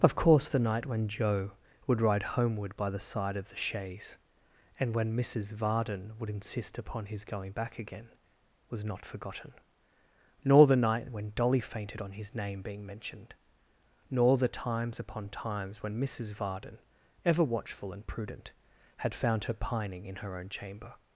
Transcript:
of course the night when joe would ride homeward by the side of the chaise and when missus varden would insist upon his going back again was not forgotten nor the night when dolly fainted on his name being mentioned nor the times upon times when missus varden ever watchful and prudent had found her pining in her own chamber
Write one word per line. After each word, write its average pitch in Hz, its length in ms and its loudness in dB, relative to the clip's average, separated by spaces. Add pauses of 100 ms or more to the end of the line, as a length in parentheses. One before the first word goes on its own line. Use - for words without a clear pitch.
of - 140 6
course 156 320 8
the - 100 0
night 117 300 2
when 110 200 0
joe 104 440 0 (340)
would 117 160 4
ride 104 220 4
homeward 107 520 0
by 101 140 0
the 98 100 -4
side 98 380 -2
of 95 120 -6
the - 60 -18
chaise 98 640 -6 (640)
and 117 160 0
when 113 200 2
missus 110 360 -2
varden 107 680 -2
would 113 120 -4
insist - 500 -4
upon 110 260 -6
his 101 180 -6
going 98 280 -6
back 113 260 -6
again 113 320 -10 (640)
was 107 120 -6
not 104 220 -6
forgotten - 480 -10 (920)
nor 139 220 12
the 135 100 6
night 117 360 2
when 107 240 -6
dolly 123 240 4
fainted 107 420 -6
on 98 120 -6
his 104 200 -10
name 101 300 -6
being 104 200 -8
mentioned 101 520 -12 (760)
nor 127 280 6
the 123 100 2
times 117 520 -2
upon 104 300 -8
times 101 540 -6
when 107 160 -4
missus 123 320 -2
varden 101 480 -6 (440)
ever 165 200 4
watchful 110 500 -2
and 101 120 -10
prudent - 480 -8 (440)
had - 180 -2
found 113 280 2
her 120 100 -2
pining 101 540 -2
in 92 100 -8
her 95 180 -6
own 92 140 -8
chamber 104 460 -10 (200)